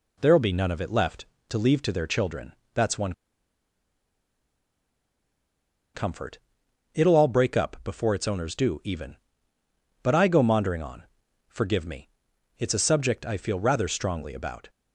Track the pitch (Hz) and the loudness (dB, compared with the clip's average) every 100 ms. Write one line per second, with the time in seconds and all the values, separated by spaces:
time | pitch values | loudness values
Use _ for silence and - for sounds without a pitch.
0 | _ _ 139 170 110 90 95 82 90 113 | _ _ 4 4 4 0 0 -2 -2 0
1 | 85 - - _ _ 113 120 139 - 90 | 0 -4 -20 _ _ 0 2 2 0 -4
2 | 80 - 92 73 60 _ _ - 110 - | -2 -2 -2 -4 -14 _ _ -2 -2 -2
3 | 98 85 _ _ _ _ _ _ _ _ | -6 -6 _ _ _ _ _ _ _ _
4 | _ _ _ _ _ _ _ _ _ _ | _ _ _ _ _ _ _ _ _ _
5 | _ _ _ _ _ _ _ _ _ - | _ _ _ _ _ _ _ _ _ -6
6 | 95 - 67 - _ _ _ _ _ - | -6 -6 -12 -14 _ _ _ _ _ 2
7 | 175 160 147 120 127 - 78 - - - | 6 6 6 4 2 2 -2 -6 -12 -2
8 | 113 98 - 98 82 - 131 76 104 85 | -2 0 -2 -4 -6 -2 -2 -2 -6 -6
9 | 67 71 _ _ _ _ _ _ _ _ | -8 -16 _ _ _ _ _ _ _ _
10 | 127 151 196 170 117 110 98 85 71 62 | 0 2 4 4 4 2 0 -4 -8 -14
11 | - _ _ _ _ - 98 98 82 67 | -20 _ _ _ _ -4 -2 -2 -4 -12
12 | _ _ _ _ _ _ 117 110 - 156 | _ _ _ _ _ _ -4 -2 0 0
13 | 127 113 - 104 - 95 110 135 90 - | 0 -4 -6 -6 -4 -2 0 0 -2 -2
14 | 98 85 73 65 76 62 - _ _ | -4 -4 -8 -10 -10 -10 -18 _ _